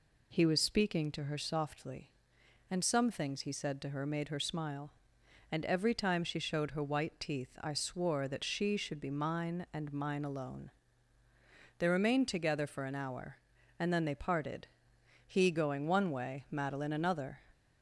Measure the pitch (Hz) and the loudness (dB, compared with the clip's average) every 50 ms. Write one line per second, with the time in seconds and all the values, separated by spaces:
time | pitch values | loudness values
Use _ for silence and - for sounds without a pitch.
0 | _ _ _ _ _ _ - - 170 160 156 147 - - - 208 208 208 - 170 | _ _ _ _ _ _ 4 6 6 6 6 4 2 4 4 4 4 4 2 0
1 | 151 151 147 - 143 139 147 143 - - 165 160 156 147 - - - 135 127 135 | 0 0 -2 -4 -4 -4 -4 -4 -4 -2 0 0 -2 -2 -6 -14 -12 -12 -12 -12
2 | 139 - _ _ _ _ _ _ _ - _ _ _ _ 190 185 175 - - 240 | -14 -18 _ _ _ _ _ _ _ -20 _ _ _ _ -2 0 2 4 4 4
3 | 247 240 - - 156 139 139 139 - 147 135 - - 143 135 139 - 139 143 135 | 4 4 0 -2 -4 -2 -4 -4 -4 -6 -6 -2 -2 -4 -2 -2 -6 -6 -4 -4
4 | 139 147 151 147 147 147 156 143 - - - 170 160 151 143 139 147 147 - - | -2 -2 -2 -2 -2 -2 -4 -4 -4 -2 -2 -2 -4 -4 -6 -6 -10 -14 -16 -20
5 | _ _ _ _ _ _ - - - - - 160 - - 185 180 196 233 233 - | _ _ _ _ _ _ -20 -20 -8 -4 -4 -2 0 0 0 2 4 2 2 2
6 | - 190 180 170 175 - - 170 - - - 156 151 143 139 156 147 139 147 147 | 2 2 2 2 0 -2 -2 -4 -4 0 0 0 0 0 -2 -4 -2 0 0 0
7 | 160 165 - _ - - 147 131 127 - - - - 151 147 - - - - 180 | 0 -2 -4 _ -6 -4 -2 -4 -4 -6 -10 -8 -6 -4 -2 -2 -4 -4 -2 0
8 | 175 175 156 139 135 135 139 - - - - - 208 208 208 202 - - 160 147 | 2 2 2 2 0 -2 -4 -4 -4 -4 0 0 2 2 2 0 -2 -4 -6 -6
9 | 143 135 139 147 147 160 165 170 170 170 170 175 175 - - 151 151 147 143 143 | -4 -4 -2 0 0 0 0 0 -2 -2 -2 -4 -6 -6 -6 -6 -4 -4 -4 -2
10 | 143 147 147 143 147 143 139 135 127 127 135 135 139 143 _ _ _ _ _ _ | -2 -2 -2 -2 -2 -4 -4 -6 -6 -8 -8 -10 -12 -14 _ _ _ _ _ _
11 | _ _ _ _ _ _ _ _ _ - - - - - _ _ 175 170 175 185 | _ _ _ _ _ _ _ _ _ -20 -20 -20 -20 -20 _ _ 2 4 4 6
12 | 202 226 247 269 262 - - 175 165 160 151 147 147 - - - 135 135 139 139 | 4 6 4 4 2 2 0 0 2 2 2 2 0 -4 -4 -6 -6 -4 -4 -4
13 | 139 131 127 123 - 143 - _ _ _ _ _ _ _ _ _ 175 175 175 170 | -4 -4 -6 -8 -10 -12 -14 _ _ _ _ _ _ _ _ _ 2 2 4 4
14 | 165 151 143 - - - 180 160 143 135 - - - - _ _ _ _ _ _ | 2 2 -2 -2 0 0 0 0 0 -4 -8 -8 -12 -16 _ _ _ _ _ _
15 | _ _ - - _ - - 196 185 180 160 160 156 147 143 139 143 156 180 202 | _ _ -20 -20 _ -2 4 4 4 6 4 2 0 2 0 -2 0 2 4 4
16 | 202 180 139 127 123 131 131 143 127 - 170 147 139 139 139 139 147 147 151 151 | 4 2 0 -2 -4 -4 -6 -10 -10 -6 -4 -4 -2 -2 -2 -2 -2 -2 0 0
17 | 165 180 185 151 131 139 143 - - - - _ _ _ _ _ | 0 0 0 0 -4 -8 -10 -14 -18 -20 -20 _ _ _ _ _